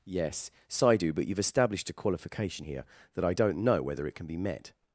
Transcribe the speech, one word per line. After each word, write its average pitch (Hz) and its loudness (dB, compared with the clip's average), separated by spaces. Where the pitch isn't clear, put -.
Yes; 87 -4
so - 4
I 113 8
do, 85 2
but 78 -2
you've 98 -2
established 107 0
a 87 -10
qualification 90 -4
here 69 -8
that 87 -2
I 90 2
don't 98 2
know 107 4
whether 71 -4
it 73 -6
can 87 -10
be 80 -6
met. 95 -6